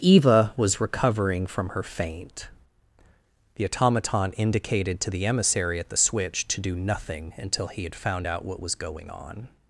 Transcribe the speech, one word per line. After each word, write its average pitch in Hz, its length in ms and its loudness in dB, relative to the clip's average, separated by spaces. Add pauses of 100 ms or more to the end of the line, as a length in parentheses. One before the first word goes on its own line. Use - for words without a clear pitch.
Eva 135 560 8
was 104 240 2
recovering 101 640 0
from 95 240 -4
her 95 140 -6
faint. - 640 -8 (1080)
The 104 100 -2
Automaton 110 680 0
indicated 104 680 0
to 104 100 -4
the 95 160 -2
emissary 98 520 0
at 85 100 -10
the - 80 -4
switch - 520 0
to - 140 -4
do 95 120 -2
nothing 87 640 -6
until - 300 -6
he - 160 -10
had 82 120 -10
found 90 320 -4
out 85 220 -6
what 92 140 -8
was 85 160 -6
going 82 360 -12
on. 85 380 -14 (220)